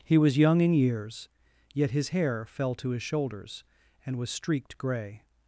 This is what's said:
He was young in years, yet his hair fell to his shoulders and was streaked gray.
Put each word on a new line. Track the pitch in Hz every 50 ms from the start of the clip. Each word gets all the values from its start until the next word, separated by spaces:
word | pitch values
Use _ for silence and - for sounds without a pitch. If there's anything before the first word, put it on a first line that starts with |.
| _
He | - 156
was | 156 151 147 123
young | 143 151 156 165 170
in | 170 170 170
years, | 147 127 127 120 110 104 107 113 - - _ _ _ _ _ _ _ _ _ -
yet | 139 147 120
his | 110 147 135
hair | - 165 185 170 139 120 110 110
fell | - _ - 139 131 123
to | - - 127
his | 123 117
shoulders | - - 156 151 143 123 107 98 - 113 - - _ _ _ _ _ _ _ _ _
and | 135 131
was | 120 123 117
streaked | - - - - 160 135 - _ - _
gray. | - 131 127 117 107 101 104 107 _ _ _ _ _